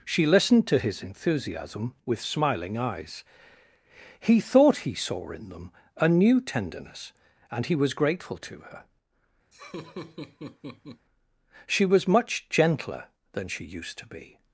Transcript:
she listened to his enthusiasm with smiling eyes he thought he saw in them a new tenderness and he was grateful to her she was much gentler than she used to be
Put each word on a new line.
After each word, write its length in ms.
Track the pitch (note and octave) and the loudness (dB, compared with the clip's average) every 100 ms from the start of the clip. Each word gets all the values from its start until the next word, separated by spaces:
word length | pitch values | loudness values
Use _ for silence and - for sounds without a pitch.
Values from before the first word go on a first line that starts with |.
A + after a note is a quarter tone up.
she 200 | - - | -2 0
listened 420 | D3+ G3 - A#3 A3 | 4 4 6 4 6
to 120 | D3 | 2
his 240 | A2 - | 2 -6
enthusiasm 880 | F#2+ - E3+ D3+ G#2+ D#2+ D2+ G#2 A#2+ - | -12 -4 -2 -2 -4 -8 -10 -8 -8 -8
with 160 | - A2+ | -6 -6
smiling 560 | - D#3 D3 G2 F2+ A2 | -4 -2 0 -2 -4 -4
eyes 460 | B2 E2+ D#2 - _ _ - _ _ _ _ - - - | -4 -6 -12 -16 _ _ -20 _ _ _ _ -20 -20 -6
he 200 | - A3+ | 2 2
thought 380 | - B3+ C#4+ - | 6 6 8 4
he 180 | C3+ | -4
saw 360 | F#2+ - F#2 - | -6 -8 -8 -8
in 180 | D#2+ - | -12 -12
them 220 | E2+ F2 _ _ - | -14 -16 _ _ -2
a 120 | E3 | 4
new 320 | E3+ G#3 B3+ | 6 6 4
tenderness 720 | B3+ B2+ F2+ - C#2 - - _ _ _ _ | 0 -4 -4 -10 -16 -16 -18 _ _ _ _
and 160 | A#2 A#2+ | -6 -2
he 80 | |
was 180 | C#3+ C#3 | 0 0
grateful 440 | - D3 F3+ - F2 | 2 0 0 -8 -12
to 220 | - D2+ | -12 -18
her 240 | - - - _ _ _ _ _ _ _ - F3 D#3+ F#3 D#3+ - D3 _ D3 _ C#3 - D3 - _ _ _ _ _ - | -18 -20 -20 _ _ _ _ _ _ _ -16 -14 -14 -14 -14 -16 -16 _ -18 _ -18 -16 -20 -20 _ _ _ _ _ -20
she 200 | - - | -6 0
was 220 | F#3+ F#3+ - | 4 4 6
much 400 | G3+ A#3+ - _ | 4 2 -8 _
gentler 560 | - D#3+ C#3+ - C2 - _ _ | 2 4 2 -4 -12 -14 _ _
than 160 | - F#2 | -10 -10
she 160 | - | -10
used 320 | D#2+ E2 D#2 - | -12 -12 -12 -16
to 80 | - | -16
be 320 | D#2+ - _ _ | -18 -18 _ _